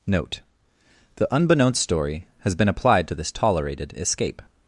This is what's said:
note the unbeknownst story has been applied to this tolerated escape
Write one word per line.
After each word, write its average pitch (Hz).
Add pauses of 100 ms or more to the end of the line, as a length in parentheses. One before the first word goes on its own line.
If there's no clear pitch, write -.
note 87 (760)
the -
unbeknownst 143
story 78 (180)
has 95
been 101
applied 95
to 80
this 78
tolerated 76
escape - (260)